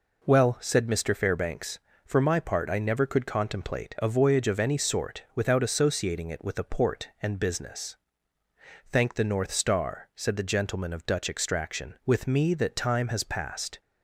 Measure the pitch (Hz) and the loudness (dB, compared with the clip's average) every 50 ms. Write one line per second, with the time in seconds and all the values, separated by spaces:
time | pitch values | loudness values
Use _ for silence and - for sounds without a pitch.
0 | _ _ _ _ _ - 139 135 131 123 120 - - - - 127 117 117 110 - | _ _ _ _ _ 4 6 6 6 4 2 -2 -6 2 2 2 4 4 -2 0
1 | - - 101 - - 98 90 82 90 85 78 - - - - - _ _ _ _ | 2 0 0 2 2 0 2 2 -2 -4 -4 -8 -10 -10 -12 -12 _ _ _ _
2 | _ _ - 139 135 151 165 170 - - 98 87 85 76 90 104 107 107 113 117 | _ _ 2 2 4 4 2 0 0 0 0 0 0 0 -2 0 0 0 0 0
3 | 110 - - 135 127 - - 107 104 104 - 98 - - - 62 - - - - | 0 2 0 -2 -2 0 -2 -2 -2 0 -4 -6 -6 -6 -6 -6 -8 -10 -6 -2
4 | 113 110 113 127 135 139 139 135 120 113 98 101 107 127 147 139 - - - 95 | -2 0 4 4 4 6 4 4 2 0 0 2 0 0 0 -2 -2 0 0 -2
5 | 67 - - - - _ _ 127 117 - 127 127 127 113 - - 147 151 143 - | -2 -4 -10 -16 -20 _ _ -2 2 2 2 2 2 0 2 2 2 2 2 0
6 | - 92 85 82 82 82 78 - - 101 - - 90 _ - - 123 92 - - | -2 -2 -2 -4 -6 -8 -8 -6 -6 -6 -4 -4 -4 _ 0 0 0 0 0 -6
7 | - - _ _ - 104 104 92 107 92 85 - 69 - - - - - - _ | -12 -16 _ _ -4 -4 -2 0 -2 -2 -2 -4 -8 -10 -12 -12 -12 -12 -14 _
8 | _ _ _ _ _ _ _ _ _ _ _ _ - - - - _ - - 127 | _ _ _ _ _ _ _ _ _ _ _ _ -20 -20 -20 -20 _ 0 2 2
9 | 120 120 - - 110 107 101 95 95 - - - - 117 101 90 78 62 50 - | 2 2 0 0 0 2 2 0 -2 -2 -2 -2 2 2 2 2 0 -4 -6 -10
10 | - _ _ - - 117 101 101 98 95 107 101 101 98 - 95 92 85 85 82 | -18 _ _ -4 -2 -2 -2 -2 -2 0 0 0 0 0 -4 -4 -4 -4 -6 -6
11 | - - 98 87 - - 78 - - - 95 82 78 - - - 64 60 - _ | -2 -2 -2 -2 -2 -6 -4 -4 -2 -2 -2 -2 -2 -4 -8 -10 -10 -10 -14 _
12 | _ - 127 - - 131 131 139 151 170 175 151 117 - _ - - 123 120 120 | _ 2 2 2 2 0 2 2 4 2 2 0 0 -2 _ -2 -2 0 0 0
13 | 120 117 117 107 - - - 104 78 64 - - - - - - _ _ _ _ | 0 -2 -2 -4 -4 -4 -4 -6 -6 -6 -8 -8 -10 -10 -12 -16 _ _ _ _